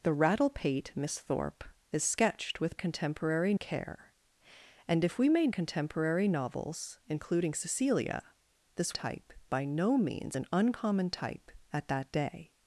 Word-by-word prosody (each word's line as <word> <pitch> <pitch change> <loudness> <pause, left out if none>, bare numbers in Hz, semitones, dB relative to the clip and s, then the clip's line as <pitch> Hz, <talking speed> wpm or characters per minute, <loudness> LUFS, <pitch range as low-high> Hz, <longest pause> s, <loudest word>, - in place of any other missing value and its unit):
The 165 - +4
rattle 190 - +5
pate 140 - -2
Miss 145 - -2
Thorpe 75 0 -3 0.3
is 155 +1 +1
sketched 220 +4 +2
with 160 +1 -2
contemporary 160 +2 0
care, 200 - -4 0.7
and 165 0 +3
if 175 +6 +1
we 260 - +6
may 320 -1 +6
contemporary 165 - 0
novels, 150 - -3
including 165 +2 0
Cecilia, 245 - +1 0.5
this - - 0
type - - -6
by 130 +2 -1
no 185 - +3
means 200 - -1
an 130 -1 -3
uncommon 200 -1 +2
type - - -6 0.2
at 150 - -3
that 135 0 -2
day. 165 +3 -3
165 Hz, 135 wpm, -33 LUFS, 150-200 Hz, 0.7 s, we